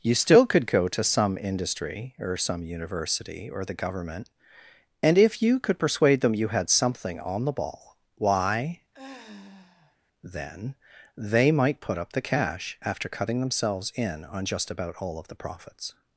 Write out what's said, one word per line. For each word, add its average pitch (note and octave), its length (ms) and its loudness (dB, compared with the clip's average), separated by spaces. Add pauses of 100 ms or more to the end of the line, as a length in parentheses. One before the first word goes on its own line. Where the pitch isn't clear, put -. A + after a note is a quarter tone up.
You A#2 140 2
still A#3 320 8
could E3 180 4
go F#2 220 2
to A2 160 -2
some G#2 340 2
industry F#2+ 800 -6
or F#2+ 180 -4
some F2 280 -4
university E2 880 -6
or G2 120 -8
the F#2 120 -8
government F2+ 540 -6 (760)
and D#3+ 120 4
if G#3+ 280 6
you A#3+ 160 4
could - 180 -2
persuade C#3 440 4
them A#2+ 120 4
you G#2+ 140 0
had G2+ 240 -2
something B2 480 0
on G2+ 260 -4
the C#3+ 60 0
ball - 460 -8 (180)
why, G#2+ 680 0 (1400)
then, F2 540 -10 (400)
they A2+ 340 4
might D3 300 2
put F#2 180 -4
up E2+ 140 -8
the C3 100 -4
cash F#2+ 640 -4
after - 240 -4
cutting A#2 320 -2
themselves G#2+ 560 -4
in E2+ 300 -4
on F#2+ 200 -6
just - 240 -4
about F2+ 280 -6
all E2 220 -8
of - 80 -16
the - 80 -14
profits. - 580 -12 (220)